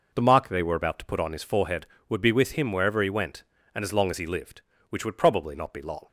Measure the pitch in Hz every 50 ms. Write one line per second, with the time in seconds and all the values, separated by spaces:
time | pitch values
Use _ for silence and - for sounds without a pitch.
0 | _ _ _ 127 120 123 127 135 - - 95 90 85 82 85 82 85 80 78 -
1 | - - 104 90 82 80 78 76 - - - 104 92 85 90 80 - _ - _
2 | _ _ 113 98 95 117 110 127 131 - - 165 147 117 98 92 92 104 104 110
3 | 101 98 98 107 95 73 - - _ _ _ _ _ _ _ - 104 92 104 104
4 | 98 92 82 - 85 80 90 82 - - - - _ _ _ _ _ _ - -
5 | - 113 - - - 170 120 90 76 78 71 76 78 - - 73 69 80 78 -
6 | - _